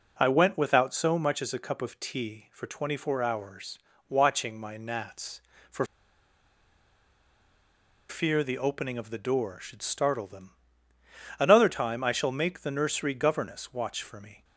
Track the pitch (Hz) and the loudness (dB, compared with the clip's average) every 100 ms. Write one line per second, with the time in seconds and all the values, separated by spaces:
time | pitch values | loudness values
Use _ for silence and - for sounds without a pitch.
0 | _ - 131 139 185 202 143 131 135 - | _ 2 4 6 4 4 4 6 4 0
1 | 160 165 147 147 127 123 - 143 120 - | 0 2 0 -2 -4 -6 -6 -6 -6 -8
2 | - 135 110 110 - - - - 147 143 | -8 -6 -6 -10 -20 -14 -12 -6 -6 -4
3 | 151 135 120 113 101 98 - - _ _ | -2 0 0 -2 -6 -14 -16 -16 _ _
4 | _ 135 143 - 120 110 110 107 113 117 | _ 4 4 4 -6 -8 -12 -10 -6 -6
5 | 101 - - - _ - - - - _ | -6 -12 -14 -14 _ -20 -16 -6 -6 _
6 | _ _ _ _ _ _ _ _ _ _ | _ _ _ _ _ _ _ _ _ _
7 | _ _ _ _ _ _ _ _ _ _ | _ _ _ _ _ _ _ _ _ _
8 | - - 165 151 135 131 135 143 135 120 | -18 -4 0 2 0 -2 -2 -2 -6 -6
9 | 107 110 113 131 107 90 - 110 - - | -6 -6 -2 0 -2 -8 -16 -12 -10 0
10 | 143 127 98 95 95 _ _ _ _ _ | 0 0 -8 -14 -20 _ _ _ _ _
11 | _ - - - 143 220 208 - 117 117 | _ -20 -18 -2 8 10 8 2 -4 0
12 | 127 120 139 135 170 180 147 139 147 - | -2 0 -2 0 -4 -4 -6 -2 -2 -2
13 | 147 131 151 156 101 - - 123 110 - | -4 0 0 0 -6 -10 -12 -6 -6 -6
14 | - 107 101 98 _ | -12 -16 -20 -20 _